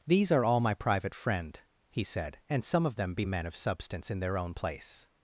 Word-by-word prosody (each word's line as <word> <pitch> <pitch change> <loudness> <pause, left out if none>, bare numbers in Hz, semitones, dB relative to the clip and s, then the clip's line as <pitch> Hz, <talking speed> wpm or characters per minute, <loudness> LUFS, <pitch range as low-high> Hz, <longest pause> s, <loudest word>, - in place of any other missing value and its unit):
These 185 +3 +6
are 140 -6 +7
all 120 +1 +5
my 115 -3 +3
private 100 - 0
friend," 80 -4 -2 0.3
he - - -2
said," - - -4
and 140 -6 +1
some 170 +4 +3
of 145 -7 -1
them 95 -3 -2
be 105 +3 -1
men 95 -3 -2
of 85 - -8
substance - - -2
in 95 - -3
their 95 +1 -1
own 90 -1 -4
place. - - -6
105 Hz, 230 wpm, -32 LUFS, 90-140 Hz, 0.3 s, are